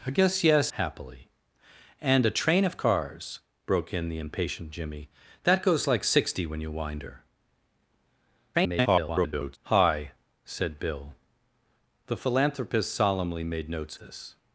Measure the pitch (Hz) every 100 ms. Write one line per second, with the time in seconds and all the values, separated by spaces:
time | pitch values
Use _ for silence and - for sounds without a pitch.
0 | - 139 185 - 160 151 131 - 82 -
1 | 67 - - _ _ _ _ - - _
2 | 143 131 117 - - 175 196 - 120 92
3 | 71 - - - _ _ - 92 82 90
4 | 82 80 78 - 90 - 80 80 78 76
5 | 73 _ - - - 185 190 160 - 113
6 | - 151 - - 82 78 78 78 76 73
7 | - - _ _ _ _ _ _ _ _
8 | _ _ _ _ _ 170 180 87 123 90
9 | 78 82 82 73 71 - - 107 87 76
10 | 73 _ _ _ - - 87 76 82 73
11 | 71 - _ _ _ _ _ _ _ _
12 | - 113 131 127 143 143 113 113 98 -
13 | 101 95 87 85 82 82 78 80 76 -
14 | - - - _ _